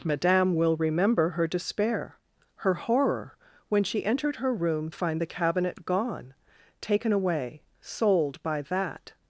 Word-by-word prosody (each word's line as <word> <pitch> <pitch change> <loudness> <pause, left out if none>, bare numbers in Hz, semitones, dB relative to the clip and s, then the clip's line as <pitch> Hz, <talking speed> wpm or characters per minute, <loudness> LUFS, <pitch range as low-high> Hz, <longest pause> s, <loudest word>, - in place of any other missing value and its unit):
Madame 180 +4 +3
will 165 0 +3
remember 165 +3 +3
her 170 -1 0
despair, 205 +6 -2 0.4
her 190 -2 +2
horror, 245 +9 0 0.3
when 205 -1 +3
she 210 +2 -2
entered 270 +6 0
her 260 -1 0
room 160 -6 -1
find 165 -2 -2
the 170 - -1
cabinet 180 +3 -1
gone, 185 - -2 0.5
taken 215 +1 +1
away, 160 -8 -1 0.2
sold 175 -11 +1
by 155 -2 -2
that.... 185 +4 -4
180 Hz, 135 wpm, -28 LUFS, 160-210 Hz, 0.5 s, Madame